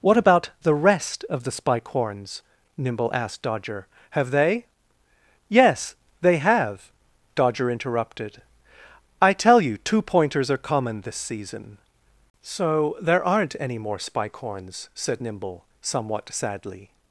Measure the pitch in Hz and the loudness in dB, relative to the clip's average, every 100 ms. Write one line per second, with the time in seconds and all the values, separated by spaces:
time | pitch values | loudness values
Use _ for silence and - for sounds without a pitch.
0 | 185 226 202 175 - _ 170 147 180 185 | 4 4 6 4 2 _ 0 4 4 2
1 | - - - 147 123 - - 117 - 139 | -4 -10 -6 -6 -6 -4 -2 -2 -2 -4
2 | 110 101 98 - _ _ _ - 131 117 | -4 -6 -14 -16 _ _ _ -8 -6 -2
3 | 117 123 113 - 127 110 107 101 - _ | -2 -2 -6 -6 -6 -6 -8 -12 -12 _
4 | _ 151 127 143 156 233 _ _ _ _ | _ -4 0 2 2 0 _ _ _ _
5 | _ _ _ _ _ 220 247 135 - - | _ _ _ _ _ 6 6 4 -8 -16
6 | _ _ 175 170 165 233 113 98 - _ | _ _ 2 4 4 2 0 -6 -16 _
7 | _ _ _ - 127 113 123 120 135 117 | _ _ _ 0 0 2 -2 -2 -2 -2
8 | 113 - 107 - _ _ _ - - - | -4 -8 -12 -14 _ _ _ -20 -20 -20
9 | _ _ 185 196 220 240 147 104 - 220 | _ _ 4 6 6 6 4 -4 0 0
10 | - 180 151 143 131 135 - 147 123 110 | 2 2 2 0 0 -2 0 -2 -2 -6
11 | 104 - - 113 98 110 107 104 _ _ | -10 -12 -10 -10 -10 -14 -14 -20 _ _
12 | _ _ _ _ - - 170 156 151 - | _ _ _ _ -16 -4 0 2 0 -2
13 | 165 180 180 208 170 - 135 117 107 101 | 0 2 2 0 -2 -6 -6 -6 -6 -8
14 | - 117 107 - 117 98 92 - - - | -6 -4 -6 -8 -10 -10 -14 -16 -18 -8
15 | - 117 117 104 98 90 _ _ - 135 | -6 -4 -6 -8 -10 -12 _ _ -6 -6
16 | 110 107 - - 113 101 101 95 98 _ | -4 -6 -6 -6 -6 -6 -10 -14 -20 _
17 | _ | _